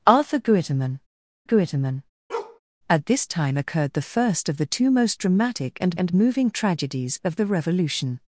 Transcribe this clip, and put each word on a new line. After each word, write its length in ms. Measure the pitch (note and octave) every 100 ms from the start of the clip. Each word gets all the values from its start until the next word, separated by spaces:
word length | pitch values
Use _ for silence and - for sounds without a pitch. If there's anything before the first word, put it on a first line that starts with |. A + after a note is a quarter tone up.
| -
ARTHUR 320 | B3+ D4+ C#4+
GUITERMAN 600 | - G3+ D3+ C3+ C3 C3 _ _ _ _
GUITERMAN. 600 | - A3+ E3+ C#3+ C3+ C3+ - _ _ A4+ - - _ _ -
At 180 | E3 -
this 200 | C4 -
time 300 | E3+ C#3+ C#3
occurred 380 | - D#3+ C#3+
the 60 | -
first 480 | - A#3 A#3+ E3+ -
of 80 | D3
the 80 |
two 240 | D3+ - C4
most 300 | B3+ A#3 -
dramatic 580 | F#3+ F#3+ A#3+ A#3 C3 -
and 180 | F3+ E3+
and 180 | F3+
moving 340 | F3+ A#3+ C4 B3
tragedies 720 | - G#3 E3 C#3 C3 B2+ -
of 100 | F3+
the 120 | E3 G#3
Revolution. 760 | F#3 E3 F3+ D#3 - C3 B2 _